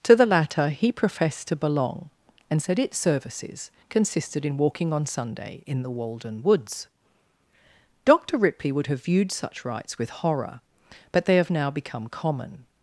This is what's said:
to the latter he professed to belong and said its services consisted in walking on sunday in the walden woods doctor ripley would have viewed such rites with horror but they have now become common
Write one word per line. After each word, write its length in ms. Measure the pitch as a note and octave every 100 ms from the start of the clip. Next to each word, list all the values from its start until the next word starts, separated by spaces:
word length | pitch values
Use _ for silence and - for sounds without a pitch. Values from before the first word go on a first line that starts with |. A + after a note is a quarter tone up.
to 120 | -
the 100 | A#3
latter 440 | A#3 F3+ D#3 - D3
he 220 | C#3+ A#3
professed 560 | - G#3 - D#3+ - -
to 60 |
belong 540 | D#3 D3+ D3 B2+ - - _ _ _ _
and 100 | D#3
said 220 | - F#3
its 180 | A#3 -
services 720 | F3+ C#3+ - - - - - _ _
consisted 560 | A3 G#3+ - - D3
in 120 | D3 C#3+
walking 360 | D3 - E3
on 120 | D3+
sunday 600 | D3+ - A#2 - G#2 F#2 -
in 160 | C3
the 80 | B2+
walden 500 | A#2+ A#2 A2+ A2+ A2
woods 460 | D3+ G3+ G#2+ - - _ _ _ _ _ _ _ _ _ _ _
doctor 320 | - D#4+ - C#4
ripley 340 | F#3+ - C#3+
would 160 | C#3 C#3
have 180 | C3+
viewed 280 | - F3+ G3
such 320 | - - -
rites 340 | B2+ A2 - -
with 100 | A2+
horror 520 | - E3+ D3 G2+ - _ _ _ - _
but 140 | F3+
they 100 | F3
have 160 | F#3 E3+
now 180 | E3 C#3+
become 380 | D3 - B2 A2
common 580 | - D#3+ C#3 B2 F#3+ B2 _